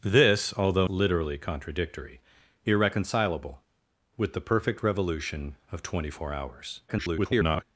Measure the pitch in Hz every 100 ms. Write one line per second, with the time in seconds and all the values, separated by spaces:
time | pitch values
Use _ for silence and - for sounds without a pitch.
0 | 101 113 123 104 - - 98 95 92 92
1 | 98 87 76 73 - 73 - 76 82 -
2 | 67 - _ _ _ _ - 104 104 101
3 | 95 117 104 78 - - _ _ _ _
4 | _ - 101 - - 113 123 107 107 98
5 | 90 80 - 78 71 69 _ - - 90
6 | 76 - 76 71 67 - - - _ 104
7 | - 85 98 120 80 78 -